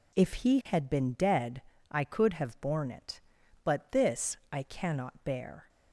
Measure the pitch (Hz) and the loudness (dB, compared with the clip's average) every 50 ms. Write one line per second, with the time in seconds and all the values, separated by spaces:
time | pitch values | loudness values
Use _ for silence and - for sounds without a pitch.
0 | _ _ _ - 185 - - - - 247 269 269 - - - 170 139 131 156 139 | _ _ _ 4 4 4 2 -2 2 4 4 4 2 0 -2 0 0 0 0 0
1 | 131 127 123 - 180 196 190 139 120 120 123 135 - - _ _ _ _ - 151 | 0 0 0 2 2 4 4 2 0 -2 -8 -12 -16 -18 _ _ _ _ -4 -4
2 | 139 - - - 220 220 175 160 151 120 - - - 139 151 156 147 127 107 - | -4 -2 2 2 2 2 4 0 -6 -6 -6 -8 -4 -2 -2 -2 -2 -4 -8 -10
3 | _ - - - _ _ _ _ _ _ - _ _ 165 147 - - _ - 262 | _ -16 -16 -16 _ _ _ _ _ _ -20 _ _ 0 0 0 -2 _ 0 2
4 | 262 165 117 - - - - - _ _ - 143 135 _ - - - 175 156 135 | 2 2 0 -2 -6 -8 -8 -10 _ _ -8 -8 -8 _ -8 -6 -4 -2 -2 -4
5 | 127 127 _ - _ 143 135 127 - - 143 147 - _ _ _ _ _ | -6 -8 _ -8 _ -6 -4 -4 -6 -12 -16 -18 -20 _ _ _ _ _